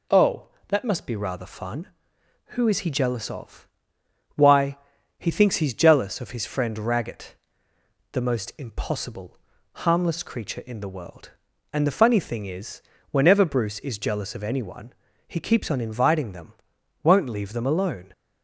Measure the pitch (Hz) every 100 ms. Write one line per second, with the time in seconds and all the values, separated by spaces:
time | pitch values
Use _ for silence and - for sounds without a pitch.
0 | _ 196 135 98 - _ _ 208 240 180
1 | - 110 101 90 92 - 92 120 - _
2 | _ _ _ _ _ - 233 202 165 135
3 | 127 123 - 104 - - _ _ _ _
4 | _ _ _ - 143 139 139 139 _ _
5 | _ _ 170 - 208 - 147 - 160 147
6 | 101 - 117 120 - - 117 107 110 120
7 | 107 - - _ _ _ _ _ _ _
8 | _ 131 123 117 - - 120 104 - 147
9 | - 110 92 _ _ _ _ - 175 170
10 | 175 160 - 123 104 - - 113 98 92
11 | 85 - - _ _ _ _ 151 147 -
12 | 233 233 - 113 101 92 107 - _ _
13 | _ 139 147 196 175 135 107 - - 107
14 | 117 104 98 101 104 135 98 - 117 _
15 | _ _ _ 170 - 226 - 135 113 110
16 | 135 160 117 90 87 _ _ _ _ _
17 | 151 196 135 107 98 117 123 165 190 98
18 | 90 - _ _